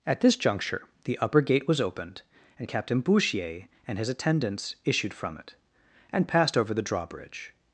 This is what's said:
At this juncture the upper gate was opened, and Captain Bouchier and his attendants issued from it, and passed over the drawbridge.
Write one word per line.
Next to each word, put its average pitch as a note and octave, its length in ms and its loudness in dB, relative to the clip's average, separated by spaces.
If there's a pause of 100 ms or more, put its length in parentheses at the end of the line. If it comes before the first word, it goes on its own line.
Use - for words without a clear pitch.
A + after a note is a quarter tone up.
At D3+ 160 0
this A#3+ 140 8
juncture - 480 -2 (200)
the B2 160 -2
upper D3 220 2
gate C3+ 260 0
was D#3 140 0
opened, F#2 400 -8 (360)
and A#2 120 -10
Captain A#2+ 340 -2
Bouchier G2 680 0 (200)
and G#2+ 100 -4
his A2 120 -2
attendants C3 680 0 (100)
issued A2+ 280 0
from D#2+ 240 -8
it, - 180 -20 (560)
and - 160 2
passed E3 280 2
over A2 180 2
the G#2+ 80 0
drawbridge. - 720 -6 (200)